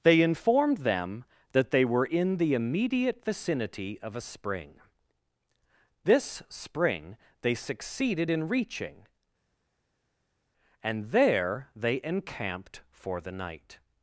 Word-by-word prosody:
They 165 0 +9
informed 235 - +4
them 95 +6 -1 0.3
that 130 -2 +3
they 130 -2 +6
were 125 +1 +3
in 180 +5 +1
the 165 -5 +3
immediate 240 - +1
vicinity 115 - -3
of 110 +1 -9
a 120 - -6
spring." 95 -10 -8 1.2
This - - +4
spring 85 +7 -2 0.3
they 120 0 +2
succeeded 170 - -2
in 160 -1 0
reaching, 245 -3 -3 1.8
and 110 -1 -3
there 110 +5 +3
they 120 +4 0
encamped 100 - -5
for 90 -2 -6
the 95 - -11
night. 90 -5 -11
130 Hz, 110 wpm, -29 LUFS, -, 1.8 s, They